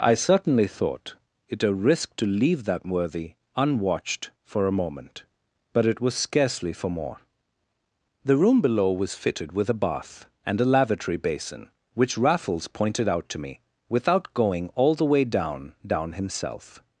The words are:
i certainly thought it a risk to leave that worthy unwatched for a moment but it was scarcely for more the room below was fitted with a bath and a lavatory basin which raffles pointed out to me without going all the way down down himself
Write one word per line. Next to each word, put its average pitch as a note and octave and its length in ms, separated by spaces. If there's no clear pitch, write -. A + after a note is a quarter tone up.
i A#2 120
certainly D3 500
thought - 480
it G#2 160
a G#2+ 80
risk G#2 440
to A2+ 100
leave A2 400
that F#2 220
worthy E2+ 480
unwatched A#2 760
for G2+ 220
a G2 60
moment D#2+ 540
but A#2 120
it A2+ 160
was B2 140
scarcely B2 580
for - 160
more D#2+ 300
the C3+ 100
room A3 260
below A2 300
was F#2 220
fitted - 380
with G2 180
a A#2 60
bath F2+ 500
and G#2 160
a B2 60
lavatory B2 520
basin C#2 520
which B2 240
raffles A#2 500
pointed G#2+ 400
out F2 220
to - 100
me C#2 200
without F3 440
going F#2 400
all C#3+ 220
the D#3 100
way C#3+ 180
down D#2 500
down E2 280
himself E2 680